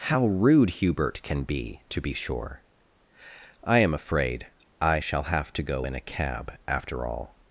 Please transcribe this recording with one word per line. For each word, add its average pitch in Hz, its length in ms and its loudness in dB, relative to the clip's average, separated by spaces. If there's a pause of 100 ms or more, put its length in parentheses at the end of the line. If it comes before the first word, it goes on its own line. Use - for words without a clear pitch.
'How 127 200 2
rude 110 560 6
Hubert 78 400 0
can 71 220 -4
be, 65 460 -6
to - 120 0
be 71 100 -4
sure! 60 520 -8 (1000)
I 117 140 4
am 98 160 4
afraid 67 540 -2 (340)
I 80 180 2
shall 71 260 -2
have 78 280 -2
to - 100 -4
go 69 240 -4
in 65 100 -6
a 64 120 -10
cab, 65 480 -6 (120)
after 65 400 -4
all." 58 320 -10 (120)